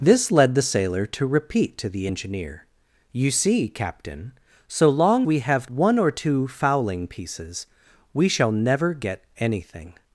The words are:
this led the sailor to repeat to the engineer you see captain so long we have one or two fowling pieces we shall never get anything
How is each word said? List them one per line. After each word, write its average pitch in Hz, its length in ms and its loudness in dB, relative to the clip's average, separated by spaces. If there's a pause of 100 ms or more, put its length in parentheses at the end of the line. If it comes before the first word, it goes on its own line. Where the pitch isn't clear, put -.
this 226 280 4
led 135 240 6
the 131 80 2
sailor 95 420 0
to - 220 -4
repeat 151 500 -2
to - 100 -8
the 95 200 -6
engineer 92 640 -8 (440)
you 131 220 -2
see 196 340 2
captain 90 640 -8 (380)
so 160 200 4
long 196 380 2
we 156 160 2
have 127 300 -2
one 185 300 2
or 160 140 2
two 135 340 -2
fowling 117 640 -2
pieces 85 580 -12 (460)
we 170 160 2
shall 113 240 2
never 135 420 0
get 104 300 -8 (140)
anything 87 560 -4 (200)